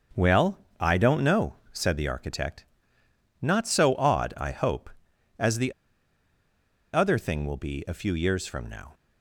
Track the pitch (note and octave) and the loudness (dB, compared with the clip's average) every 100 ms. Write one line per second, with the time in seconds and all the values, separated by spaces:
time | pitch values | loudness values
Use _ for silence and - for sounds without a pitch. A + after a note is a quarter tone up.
0 | _ - F2+ F#2 F3+ G3 _ _ E2 F2+ | _ 0 4 4 4 -2 _ _ 0 4
1 | A#2 D3+ C#3 G#3 F2 - - - F#2+ D2+ | 4 4 2 2 -2 -6 -18 -4 -2 0
2 | C#2+ B1+ - - C#2 - _ _ _ _ | -2 -4 -8 -6 -8 -8 _ _ _ _
3 | _ _ _ _ B2+ G#3 A3+ - D3+ C3 | _ _ _ _ 0 0 0 4 4 4
4 | C#3 F2 A#1+ - C#2+ - C3 C2 - - | 2 2 -2 -6 -8 -2 -2 -2 -8 -20
5 | _ _ _ - A2+ A2+ B2+ - _ _ | _ _ _ -2 -2 0 -4 -6 _ _
6 | _ _ _ _ _ _ _ _ _ D3+ | _ _ _ _ _ _ _ _ _ 0
7 | G3 C3 - D2+ D2 C#2+ D2 C#2 - F2 | 2 0 0 -4 -4 -4 -6 -6 -8 -6
8 | G#2 E2 F2+ F#2 - C#2 A1+ G#1+ - - | -4 0 0 0 -4 -10 -10 -14 -16 -20
9 | _ _ | _ _